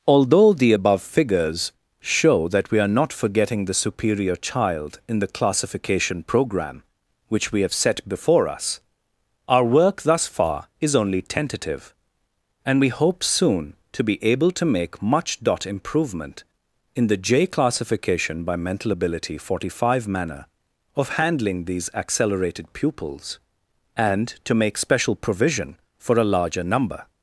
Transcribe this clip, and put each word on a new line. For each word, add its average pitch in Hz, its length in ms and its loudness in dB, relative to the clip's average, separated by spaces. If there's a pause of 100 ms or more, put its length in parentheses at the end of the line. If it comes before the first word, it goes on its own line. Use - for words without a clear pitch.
Although 147 460 6
the 127 200 4
above 98 300 4
figures 87 680 0 (280)
show 98 480 2
that 98 220 0
we 107 100 2
are 101 80 2
not 123 240 0
forgetting 104 540 0
the 95 80 -4
superior 101 600 -2
child 85 760 -4
in 110 120 -2
the 98 80 -2
classification 95 960 -2
program 92 580 -2 (460)
which - 240 -2
we 107 80 0
have 92 140 0
set - 340 -2
before 101 400 2
us, - 320 -8 (680)
our 127 180 4
work 160 380 4
thus 165 240 2
far 80 420 -2 (120)
is 151 160 0
only 98 240 2
tentative - 760 -6 (680)
and 135 160 2
we 135 80 4
hope 156 340 0
soon 90 520 0 (180)
to - 100 -4
be 107 220 0
able 131 280 4
to 175 120 -4
make 90 380 -2
much 123 420 -2
dot 101 220 0
improvement 95 760 -6 (520)
in 120 120 2
the 104 80 2
j 117 300 2
CLASSIFICATION 104 1000 -2
BY 87 120 -2
MENTAL 92 360 -4
ABILITY 85 460 -4
forty 90 400 -6
five 120 320 0
manner 85 380 -6 (500)
of 139 200 -2
handling 113 480 0
these 90 280 -4
accelerated 95 800 -2
pupils - 680 -6 (560)
and 107 380 0 (100)
to 120 100 0
make 110 220 2
special - 400 0
provision 104 600 -2 (220)
for 117 200 2
a 117 60 4
larger 90 380 0
number. 95 460 -2 (140)